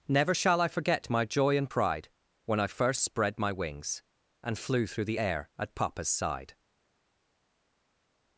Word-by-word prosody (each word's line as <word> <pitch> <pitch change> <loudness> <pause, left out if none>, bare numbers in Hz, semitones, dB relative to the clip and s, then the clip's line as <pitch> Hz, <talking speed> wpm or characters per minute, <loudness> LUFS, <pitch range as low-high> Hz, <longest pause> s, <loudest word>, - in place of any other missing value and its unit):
Never 145 +6 +4
shall 175 -1 +4
I 170 - +4
forget 170 -3 0
my 115 -1 +2
joy 140 +5 +3
and 140 -2 -1
pride - - -1 0.4
when 110 -2 +1
I 100 - +2
first 125 +3 +1
spread 105 -4 +1
my 105 -2 0
wings 75 -6 -5 0.4
and 115 -3 -3
flew 125 -3 0
through 105 +1 -4
the 110 0 -2
air 90 -9 -1
at - - -6
papa's - - -2
side. - - -1
115 Hz, 160 wpm, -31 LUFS, 105-140 Hz, 0.4 s, Never